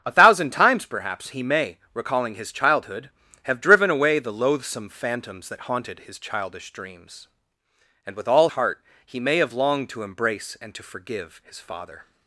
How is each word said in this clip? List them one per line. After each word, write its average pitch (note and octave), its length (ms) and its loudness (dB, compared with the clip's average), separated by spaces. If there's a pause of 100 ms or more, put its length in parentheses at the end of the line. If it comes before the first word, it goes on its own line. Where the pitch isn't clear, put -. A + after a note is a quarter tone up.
A B2 60 -4
thousand F3+ 400 8
times A#3 340 4
perhaps F#2+ 440 -8
he C3 140 -8
may, C3 340 0 (160)
recalling A#2 420 -2
his G#2 160 -10
childhood, C3 580 0 (340)
have B2+ 180 -2
driven G3 280 0
away D3+ 300 2
the A#2+ 140 -6
loathsome B2 560 -4
phantoms A#2+ 600 -8
that - 120 -12
haunted A#2+ 400 -6
his - 180 -18
childish F#2+ 520 -8
dreams F#2 560 -16 (800)
and G2 100 -10
with G#2 120 -6
all D3+ 220 6
heart A2+ 340 -2 (220)
he B2 160 -10
may C#3 180 0
have C3 140 2
longed C3+ 380 0
to A2+ 120 -8
embrace G#2 580 -4
and G#2+ 140 -16
to - 80 -16
forgive F#2 640 -12
his - 140 -20
father! E2+ 460 -14 (220)